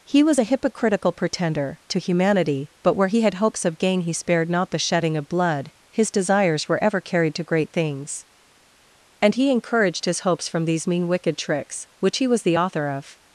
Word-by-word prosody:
He 285 0 +5
was 305 -3 +4
a 260 - +5
hypocritical 225 -7 0
pretender 165 -5 -3
to 190 - 0
humanity, 175 -6 +1
but 180 - +3
where 195 -1 +2
he 230 +2 +2
had 205 -4 +2
hopes 220 0 0
of 165 -3 -1
gain, 185 0 +1
he 170 -1 -4
spared 165 +1 0
not 175 +2 -1
the 165 - -1
shedding 165 0 +1
of 145 -1 -6
blood: 170 -4 -1 0.2
his 220 -2 +1
desires 190 -6 +1
were 165 - +2
ever 210 -3 +1
carried 165 -3 0
to 170 - -5
great 160 -1 -1
things, 150 -4 -4 1.0
and 210 0 +6
he 265 +4 +2
encouraged 225 -7 +1
his 175 -2 0
hopes 180 -4 -1
from 165 -2 -2
these 160 0 -1
mean 175 -1 0
wicked 175 -2 -1
tricks 150 -1 -5
which 190 +4 +1
he 265 - +1
was 240 -3 +2
the 170 -2 +3
author 170 -5 -1
of. 140 +1 -9
175 Hz, 200 wpm, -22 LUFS, 160-200 Hz, 1.0 s, and